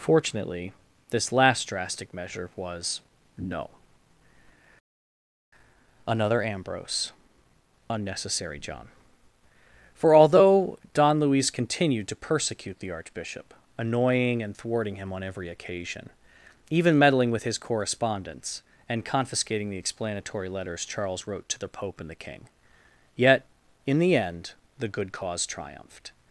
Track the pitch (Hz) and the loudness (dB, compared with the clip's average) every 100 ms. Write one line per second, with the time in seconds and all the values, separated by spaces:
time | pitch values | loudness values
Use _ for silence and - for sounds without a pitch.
0 | - 160 - - - 87 90 - _ _ | 4 4 2 -6 -6 -8 -10 -14 _ _
1 | _ 117 - 123 131 120 - 95 90 - | _ -2 0 6 6 4 -4 -6 -6 -8
2 | 95 92 92 - 90 - 90 87 85 - | -10 -10 -10 -10 -10 -8 -10 -8 -8 -8
3 | _ _ _ - 92 85 - - _ _ | _ _ _ -10 -6 -6 -8 -16 _ _
4 | _ _ _ _ - _ _ _ _ _ | _ _ _ _ -20 _ _ _ _ _
5 | _ _ _ _ _ _ _ _ _ _ | _ _ _ _ _ _ _ _ _ _
6 | - 110 107 117 110 98 92 90 90 - | -4 0 2 2 0 -6 -8 -10 -6 -6
7 | - - _ _ _ _ _ _ _ 113 | -6 -10 _ _ _ _ _ _ _ -6
8 | 98 92 - - 85 73 - 69 60 - | -4 -8 -6 -6 -6 -10 -12 -12 -16 -20
9 | _ _ _ _ _ _ _ - - - | _ _ _ _ _ _ _ -20 -20 0
10 | 165 156 156 175 196 196 180 - - - | 8 10 10 10 8 6 2 -6 -4 4
11 | 147 151 143 139 127 - 117 - 170 117 | 4 6 4 4 2 -2 -4 0 0 0
12 | 101 - - 156 - - - 92 95 82 | -2 -10 -2 -2 -2 -6 -12 -10 -10 -10
13 | - - 85 - - - _ - 113 120 | -10 -12 -12 -12 -16 -20 _ -6 -2 2
14 | 127 127 123 120 104 101 117 117 107 95 | 4 4 2 -2 -4 -8 -4 -2 -2 -6
15 | 98 95 95 95 87 87 - 87 87 - | -8 -8 -8 -8 -10 -10 -10 -10 -8 -12
16 | - _ _ - - _ _ 160 170 151 | -14 _ _ -20 -20 _ _ 2 6 8
17 | 143 131 123 113 120 107 - 113 98 - | 6 6 2 0 -2 -6 -4 -4 -2 -2
18 | 113 101 87 67 - - _ _ - 117 | -2 -2 -6 -12 -12 -12 _ _ -6 -6
19 | - 139 123 107 - 110 104 95 - - | 0 -2 0 -4 -2 -4 -4 -6 -8 -6
20 | 110 101 - 107 92 95 92 85 - - | -6 -6 -6 -8 -6 -6 -6 -8 -8 -4
21 | 98 90 - 98 - - 95 - 98 - | -4 -4 -6 -8 -8 -8 -8 -8 -10 -10
22 | 80 82 - 67 - _ _ _ _ _ | -14 -14 -16 -16 -20 _ _ _ _ _
23 | _ - 127 131 _ _ _ _ - 143 | _ 2 6 6 _ _ _ _ -2 2
24 | 175 147 92 85 90 - _ - 117 101 | 4 2 0 -6 -14 -20 _ -8 -6 -6
25 | 92 - 92 87 - - 71 69 - - | -8 -6 -6 -6 -6 -8 -12 -16 -20 -20
26 | - _ _ | -20 _ _